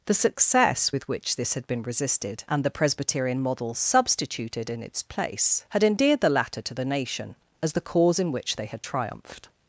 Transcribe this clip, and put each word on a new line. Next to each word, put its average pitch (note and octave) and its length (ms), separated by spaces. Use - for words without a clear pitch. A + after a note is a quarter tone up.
The - 160
success - 720
with C#3 160
which - 260
this - 200
had B2+ 120
been A#2+ 160
resisted, A#2 640
and C#3+ 160
the C#3+ 60
Presbyterian C3+ 720
model B2+ 320
substituted - 960
in A#2 140
its - 180
place, - 680
had G3+ 140
endeared C4+ 380
the F3 80
latter C3 320
to - 140
the C3 100
nation, B2+ 500
as D#3+ 100
the F3 80
cause E3+ 380
in F3+ 120
which - 260
they C3 100
had - 160
triumphed. - 680